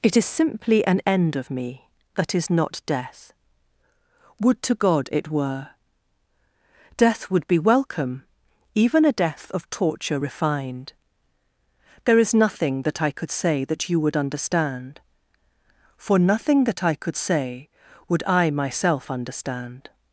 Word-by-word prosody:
It 230 +1 +5
is 230 -3 +6
simply 235 -9 +1
an 190 0 +3
end 180 -6 +2
of 135 -1 -6
me 130 0 -8 0.2
that 185 -7 -1
is 175 -3 -1
not 165 -3 0
death. 130 -5 -6 1.1
Would 250 +4 +2
to 245 - +1
God 165 - +1
it 155 +1 -3
were. 140 -2 -3 1.3
Death 230 -4 +3
would 180 -4 +1
be 175 - +3
welcome 160 - +1 0.5
even 270 +9 +5
a 295 - +5
death 170 - -3
of 185 -3 -6
torture 155 - -2
refined. 140 -2 -4 1.1
There 230 -2 +7
is 230 -1 +4
nothing 165 -11 +2
that 155 +3 -3
I 150 -2 +1
could 160 - -9
say 150 -6 0
that 160 +5 -3
you 170 -2 +1
would 155 0 0
understand 145 -2 -2 1.0
for 200 - +1
nothing 225 +10 +4
that 230 -5 -2
I 165 -3 +2
could 165 - -7
say 135 -5 -2 0.4
would 170 -1 0
I 180 -3 +3
myself 140 +1 -1
understand. 125 0 -8
160 Hz, 140 wpm, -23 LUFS, 140-195 Hz, 1.3 s, There